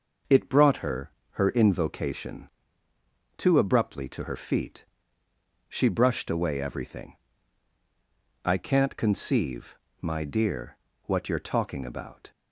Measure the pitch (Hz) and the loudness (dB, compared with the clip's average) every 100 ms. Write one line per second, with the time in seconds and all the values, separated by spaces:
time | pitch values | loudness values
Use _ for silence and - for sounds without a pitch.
0 | _ _ _ 135 - 135 147 - 76 65 | _ _ _ 2 4 4 4 2 -4 -4
1 | 71 _ _ - 98 120 107 90 80 - | -8 _ _ 0 2 6 4 4 -2 -2
2 | 73 67 - 52 - _ _ _ _ _ | -6 -4 -10 -12 -16 _ _ _ _ _
3 | _ _ _ - 175 160 101 120 - 71 | _ _ _ -2 4 4 4 2 0 -6
4 | 67 - 80 67 - 117 67 - _ _ | -8 -8 -8 -8 -2 -2 -2 -12 _ _
5 | _ _ _ _ _ _ _ - 123 95 | _ _ _ _ _ _ _ -2 0 2
6 | 127 - - 85 85 69 71 71 64 67 | 2 0 -4 -2 -2 -2 -4 -6 -10 -12
7 | 50 - _ _ _ _ _ _ _ _ | -14 -20 _ _ _ _ _ _ _ _
8 | _ _ _ _ 90 92 - 139 135 - | _ _ _ _ -2 -2 0 0 0 0
9 | 107 101 - 131 73 60 - - _ _ | 0 0 0 0 0 -6 -12 -20 _ _
10 | 85 80 78 110 110 65 60 _ _ _ | -6 -4 -2 0 0 -2 -8 _ _ _
11 | - 95 - 82 - 120 107 71 64 65 | -2 -2 0 -4 0 -2 -2 -6 -8 -10
12 | - - - _ _ | -12 -18 -20 _ _